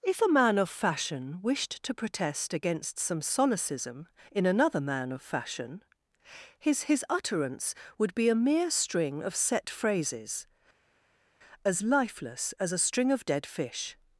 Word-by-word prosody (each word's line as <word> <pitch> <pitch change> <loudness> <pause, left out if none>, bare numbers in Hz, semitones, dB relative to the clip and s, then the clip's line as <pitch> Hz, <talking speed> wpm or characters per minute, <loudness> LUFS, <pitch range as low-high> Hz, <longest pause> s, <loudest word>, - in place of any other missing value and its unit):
If 380 -4 0
a 445 -5 +5
man 245 -8 +6
of 195 -1 +4
fashion 160 - -3
wished 260 +4 -1
to 260 - -3
protest 185 - -3
against 165 -1 -3
some 175 -3 -1
solecism 150 - 0 0.2
in 195 -3 +2
another 265 - +4
man 135 -2 -3
of 130 +1 -8
fashion, 135 - -6 0.7
his 295 -3 +1
his 295 -2 +2
utterance 175 - -1 0.2
would 215 0 0
be 230 -1 +3
a 230 0 +4
mere 325 +6 +3
string 155 - +1
of 195 - -5
set 230 - +2
phrases, 150 - -2 1.2
as 195 0 +2
lifeless 220 - 0
as 190 -2 -1
a 180 -2 +4
string 255 +2 +3
of 270 -4 +1
dead 140 0 -1
fish. - - -6
195 Hz, 150 wpm, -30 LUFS, -, 1.2 s, man